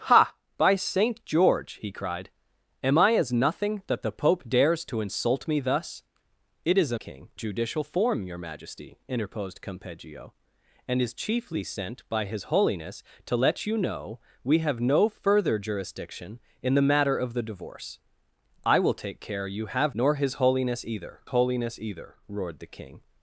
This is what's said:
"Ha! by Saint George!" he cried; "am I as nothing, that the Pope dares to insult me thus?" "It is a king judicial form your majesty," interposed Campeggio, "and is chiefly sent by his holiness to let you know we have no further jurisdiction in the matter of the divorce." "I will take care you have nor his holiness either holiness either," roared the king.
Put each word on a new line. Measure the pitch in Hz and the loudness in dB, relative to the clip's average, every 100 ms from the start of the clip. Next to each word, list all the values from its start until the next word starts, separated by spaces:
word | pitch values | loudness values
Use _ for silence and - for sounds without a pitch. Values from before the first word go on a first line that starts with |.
"Ha! | - 240 120 _ _ - | 8 6 6 _ _ 2
by | 165 | 4
Saint | 196 - 185 233 226 | 4 0 0 0 -2
George!" | - 156 180 90 71 | -2 4 4 4 -2
he | - 104 | -10 -10
cried; | - 95 87 98 _ _ _ _ _ | -6 -6 -6 -8 _ _ _ _ _
"am | 131 147 | 2 4
I | 202 | 6
as | 226 151 | 4 2
nothing, | 120 139 - 208 208 | 2 2 0 -4 -4
that | - 127 | -4 -2
the | 110 | -2
Pope | - 151 180 117 | 2 2 2 2
dares | 123 147 165 | 2 4 2
to | - 117 | -4 -4
insult | 104 - 117 139 - | -4 -2 0 0 0
me | 151 | -2
thus?" | 127 147 - - _ _ _ _ _ _ | 0 -2 -4 -16 _ _ _ _ _ _
"It | 160 | 0
is | 185 147 | 2 2
a | |
king | 117 - 67 - | -2 -6 -14 -16
judicial | - 110 101 117 160 | -8 -6 -2 -2 -4
form | 147 175 233 156 92 | -2 0 0 0 -4
your | 87 | -8
majesty," | 85 76 - - - - - | -8 -10 -12 -14 -16 -16 -6
interposed | 127 101 110 98 - | -4 -4 -6 -8 -8
Campeggio, | - 95 92 85 80 71 62 _ _ _ _ _ - | -10 -10 -10 -12 -14 -14 -16 _ _ _ _ _ -2
"and | 127 | 0
is | 120 | 0
chiefly | - - 233 - 160 | -4 -2 -2 -2 -6
sent | 92 - 92 92 _ | -4 -6 -6 -8 _
by | 110 101 | -4 -2
his | 104 - | -6 0
holiness | 170 196 92 80 - _ - | 2 2 0 -8 -12 _ -20
to | - 120 | -4 2
let | 131 - 202 | 2 2 -2
you | 220 | 0
know | 143 82 78 117 _ _ | 0 -2 -8 -12 _ _
we | 131 160 | 0 2
have | 160 120 | 2 0
no | 120 147 214 | 2 4 2
further | _ 196 208 165 107 | _ 2 2 2 0
jurisdiction | 101 101 92 - 87 - 90 117 _ _ | -2 -4 -4 -8 -10 -10 -12 -14 _ _
in | 127 | 2
the | 139 | 4
matter | 139 143 143 135 | 4 4 2 0
of | 123 | -2
the | 117 | -4
divorce." | 110 95 82 - - - _ _ _ _ _ _ 113 | -6 -8 -12 -12 -14 -16 _ _ _ _ _ _ 2
"I | 147 | 4
will | 170 | 4
take | - 101 - | 0 -6 -10
care | - 101 98 | -6 -6 -4
you | 101 107 | -6 -4
have | 123 143 | 0 0
nor | 110 135 | 2 2
his | 143 139 | 2 -2
holiness | - 131 131 127 120 | 4 2 4 0 -2
either | - 107 76 - - | -4 -6 -8 -16 -2
holiness | 123 127 123 117 - | 2 2 0 -2 -4
either," | 110 87 - _ - | -8 -8 -12 _ -10
roared | 101 90 80 | -6 -6 -6
the | 82 | -14
king. | - 69 71 _ _ | -14 -14 -16 _ _